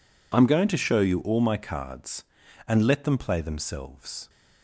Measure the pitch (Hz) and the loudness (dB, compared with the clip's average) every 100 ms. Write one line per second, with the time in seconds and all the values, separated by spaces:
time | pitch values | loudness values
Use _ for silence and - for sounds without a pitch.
0 | _ _ _ 110 127 151 202 170 - 113 | _ _ _ 4 4 4 2 -2 0 2
1 | 98 90 98 113 117 104 - 76 67 64 | 2 0 0 0 0 -2 -4 -8 -8 -12
2 | - - _ _ - - - 110 113 143 | -14 -16 _ _ -20 -20 0 2 4 2
3 | - 135 - 87 78 78 - 73 67 67 | 0 -2 0 -2 -2 -6 -6 -8 -10 -16
4 | - - - _ _ _ | -16 -16 -18 _ _ _